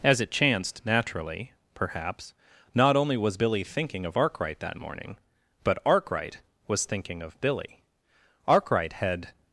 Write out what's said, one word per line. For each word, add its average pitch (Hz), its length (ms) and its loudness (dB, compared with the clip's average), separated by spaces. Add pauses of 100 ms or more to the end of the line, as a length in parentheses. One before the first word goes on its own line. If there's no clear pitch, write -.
As 139 160 6
it 113 120 -2
chanced, 120 520 2
naturally, 98 680 -2 (220)
perhaps, - 580 -6 (400)
not 135 220 6
only 143 220 2
was 104 200 0
Billy 107 300 0
thinking 113 400 -6
of 85 120 -4
Arkwright 87 440 -2
that 85 180 -8
morning, - 380 -12 (480)
but 95 200 2
Arkwright 139 560 0 (260)
was 104 180 0
thinking 90 360 -6
of 82 200 -14
Billy. 127 420 -4 (640)
Arkwright 127 480 2
had 90 380 -4 (200)